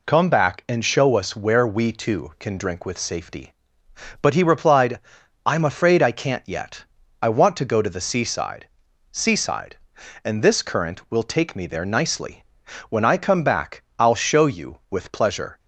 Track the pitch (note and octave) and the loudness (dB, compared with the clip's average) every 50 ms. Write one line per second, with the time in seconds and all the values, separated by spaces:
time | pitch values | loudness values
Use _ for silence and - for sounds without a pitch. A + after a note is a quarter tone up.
0 | _ - C#3+ D#3+ F#3 F3 D3 G#2+ F#2+ F2+ F2+ - _ - A#2+ A#2 G#2+ - - D3+ | _ 2 2 2 4 4 2 2 2 2 0 -4 _ -6 -4 -2 -2 0 2 4
1 | C#3 C#3 A#2+ G#2 F#2 - - A2 G2+ G#2+ A2+ B2 B2 A2+ G2 A2 A#2 A#2 A2+ - | 4 4 4 2 0 -4 -10 -4 0 2 2 4 2 2 0 -2 -2 -2 -4 -4
2 | - A#2+ G#2+ E2+ B1+ D2+ - _ - A2 G2 F2+ G2 F#2 E2+ E2+ - F#2+ F2+ - | -4 -4 -4 -4 -6 -10 -16 _ -8 -8 -8 -4 -4 -6 -6 -6 -10 -12 -10 -8
3 | - - F#2 E2+ E2 - - D2 B1+ - _ _ _ _ _ _ _ _ - - | -8 -8 -8 -8 -10 -10 -14 -14 -14 -16 _ _ _ _ _ _ _ _ -20 -20
4 | - - - - - C#3+ B2+ E3+ F3+ E3 D#3+ - - E3 D3 C3+ B2+ A#2+ A#2 - | -18 -18 -10 0 0 2 4 4 4 4 2 4 4 4 6 6 4 2 -2 -10
5 | _ - - _ _ _ _ _ _ A#2+ C#3+ E3 D#3+ C#3+ - - F3 F3 F3+ E3+ | _ -20 -20 _ _ _ _ _ _ 0 0 2 0 0 0 2 4 4 6 6
6 | C#3+ A#2+ A#2 - - C#3+ B2+ - _ - F2+ D2+ - - - - - _ _ _ | 4 2 0 -2 -4 -4 -4 -4 _ -8 -8 -8 -8 -10 -16 -20 -20 _ _ _
7 | _ _ _ _ - A#2 A2 B2+ E3+ G3+ F3 - C#3+ G#2+ A#2+ A2 G#2 G2+ F2 F#2 | _ _ _ _ -2 0 4 4 4 4 4 -2 -4 0 0 0 0 0 -4 -6
8 | - - - B2 A#2 - - - A#1+ G1+ - - - _ _ _ _ _ _ _ | -8 -4 -2 -2 -2 -2 -4 -6 -6 -8 -8 -14 -20 _ _ _ _ _ _ _
9 | _ _ - - - A3+ A3 - - - - - - - - _ - _ _ - | _ _ -10 -4 0 0 0 0 -2 -4 -6 -8 -10 -14 -20 _ -20 _ _ -20
10 | - - - - _ A2 G#2+ G#2+ A#2 G3 A3 - - - - G2+ F2 E2 - - | -20 -20 -20 -10 _ -6 -4 2 2 2 2 2 -6 -4 -4 -4 -4 -4 -6 -10
11 | - _ A2+ A2+ A2 - - D#3+ E3 E3 - G2 F2+ - - D#2+ F2 G2 G#2+ B2 | -12 _ -2 -2 -2 0 -2 -2 -2 -2 -6 -10 -8 -6 -6 -6 -4 -2 -2 -2
12 | E3 E3+ - - - - - _ _ _ _ _ _ - - - - _ - G#2+ | -2 -2 -4 -6 -8 -12 -14 _ _ _ _ _ _ -20 -18 -18 -12 _ -2 0
13 | G#2+ A#2+ E3+ F#3 - - G3 F3+ D3 C#3+ A2+ D#2+ D2 - - - _ _ _ - | 2 2 2 2 2 0 2 2 2 0 0 0 -4 -8 -14 -20 _ _ _ 2
14 | A#2 A#2 A#2 - - - - D3+ D#3+ D3 G#2+ E2+ C#2+ B1+ - - _ _ F#2+ F2+ | 4 4 4 2 0 2 4 4 4 2 0 -4 -12 -14 -14 -18 _ _ -6 -6
15 | - - - - A#2 G#2 - - D2 - - _ _ | -6 -8 -2 0 0 0 0 -4 -10 -12 -12 _ _